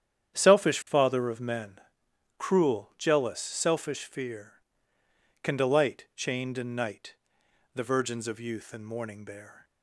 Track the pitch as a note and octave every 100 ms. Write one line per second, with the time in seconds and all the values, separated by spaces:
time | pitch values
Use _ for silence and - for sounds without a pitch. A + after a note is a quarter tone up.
0 | _ _ _ - F#3 G3 E3+ C#3 - D3
1 | C3 B2+ A#2+ A2+ A#2+ A#2 G#2 F#2 - _
2 | _ _ _ _ - F#3+ D3+ G#2+ - _
3 | D#3+ D3+ A#2+ F2+ - - E3+ D#3+ - C#3
4 | - C#3+ B2 A2 G#2 _ _ _ _ _
5 | _ _ _ _ - C3+ C3 D3 C#3 -
6 | - - - B2+ B2+ B2+ A#2+ A#2+ A2+ G2
7 | - _ _ _ _ _ _ B2+ A#2+ C3
8 | B2 A#2 A2+ G#2 A#2 A2 - A2+ G#2+ A#2
9 | A2 G#2 G#2 G2+ G#2 - _ _